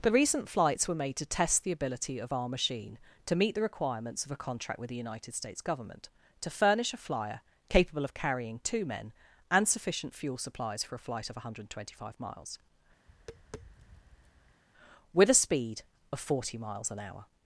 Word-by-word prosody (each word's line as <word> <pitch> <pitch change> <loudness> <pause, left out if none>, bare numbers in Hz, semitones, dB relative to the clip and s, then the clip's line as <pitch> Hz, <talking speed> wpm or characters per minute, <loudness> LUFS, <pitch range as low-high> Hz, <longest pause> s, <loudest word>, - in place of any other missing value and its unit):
The 230 - +4
recent 290 +3 +5
flights 165 -6 +4
were 175 - -1
made 135 -4 -3
to 155 - -3
test 170 +1 +4
the 185 - -1
ability 135 -4 -3
of 125 +2 -6
our 125 -1 -2
machine 115 -4 -2 0.3
to 175 - +2
meet 200 +3 +4
the 210 - -2
requirements 125 - -2
of 145 - -14
a - - -4
contract 125 -5 -7
with 120 +1 -9
the 120 -1 -7
United 115 -1 -10
States - - -6
Government - - -6 0.3
to - - -4
furnish 210 +4 +4
a 250 - -12
flyer - - -5 0.3
capable 175 -7 +4
of 140 - -6
carrying 125 -6 -3
two 230 -3 0
men 110 - -7 0.4
and 190 +4 +7
sufficient 185 -8 +1
fuel 135 -4 -6
supplies 110 -3 -4
for - - -11
a - - -11
flight 115 -1 -6
of 125 - -12
one 125 - -11
hundred 110 -3 -11
twenty 105 -1 -11
five - - -12
miles, - - -10 2.5
with 195 +7 +8
a 265 - +10
speed 120 - +5 0.3
of - - -5
forty 125 -4 -2
miles 105 -3 -5
an 100 - -9
hour. 100 -2 -12
135 Hz, 185 wpm, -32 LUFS, 115-180 Hz, 2.5 s, a